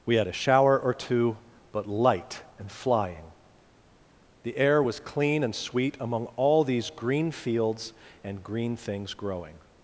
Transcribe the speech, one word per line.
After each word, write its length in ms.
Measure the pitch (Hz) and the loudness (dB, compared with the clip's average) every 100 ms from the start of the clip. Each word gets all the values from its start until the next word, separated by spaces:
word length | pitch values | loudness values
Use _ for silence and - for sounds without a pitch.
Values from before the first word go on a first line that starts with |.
We 100 | - | 4
had 120 | 117 95 | 2 2
a 60 | |
shower 460 | - - 131 139 139 | -2 4 6 6 4
or 140 | 127 | 2
two, 440 | 123 - 123 120 107 - - - | -4 0 2 2 -2 -14 -20 -8
but 160 | 107 101 | -8 -4
light 560 | 104 127 98 - - - - | 2 2 2 -4 -16 -16 -16
and 120 | 101 | -16
flying. 540 | - 131 117 95 85 80 - _ _ _ _ _ _ _ _ _ _ | -6 0 0 0 -8 -16 -20 _ _ _ _ _ _ _ _ _ _
The 140 | 120 120 | -8 0
air 240 | 139 151 | 4 4
was 200 | 127 - | 2 -2
clean 440 | - 147 147 151 | -6 -2 0 2
and 100 | 123 | 0
sweet 440 | 104 - 123 135 - | -4 -4 -2 -2 -4
among 280 | 117 117 117 - | -4 -4 -4 0
all 260 | 135 156 | 4 4
these 260 | 135 123 110 | 4 0 -2
green 420 | - 117 143 165 | -6 -2 0 -2
fields 640 | 151 127 117 110 113 - - - - | -4 -2 0 0 -2 -10 -16 -20 -16
and 180 | 101 98 | -12 -12
green 360 | 92 110 117 117 | -6 -4 -4 -4
things 360 | - 101 95 | -6 -6 -8
growing. 420 | - 101 90 80 82 - _ | -8 -6 -6 -10 -18 -20 _